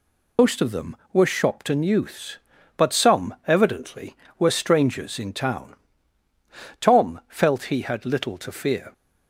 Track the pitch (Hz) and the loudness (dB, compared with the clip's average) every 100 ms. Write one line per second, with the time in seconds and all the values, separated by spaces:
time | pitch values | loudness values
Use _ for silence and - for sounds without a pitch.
0 | _ _ _ - 247 - 123 95 76 - | _ _ _ 2 2 2 -4 -4 -10 -16
1 | _ 185 180 - 135 - - 143 165 208 | _ 2 2 2 -2 -2 -4 -2 0 0
2 | - - - - _ _ _ - 160 - | -2 -10 -16 -18 _ _ _ 0 0 4
3 | 240 160 90 - - 170 214 85 - - | 4 4 -2 -10 0 4 4 0 -12 -16
4 | - _ - _ 165 - - 160 135 - | -16 _ -20 _ 0 0 2 4 4 -2
5 | 76 - 101 - 131 92 - - _ _ | -10 -10 -10 -4 -4 -4 -12 -20 _ _
6 | _ _ _ _ _ - - _ - 240 | _ _ _ _ _ -20 -20 _ 4 4
7 | 101 85 _ - 160 135 - 135 - 117 | 2 -8 _ 0 0 0 -4 -6 -4 -8
8 | 123 135 - 92 - - 139 117 - _ | -4 -4 -6 -10 -14 -8 -6 -6 -8 _
9 | _ _ | _ _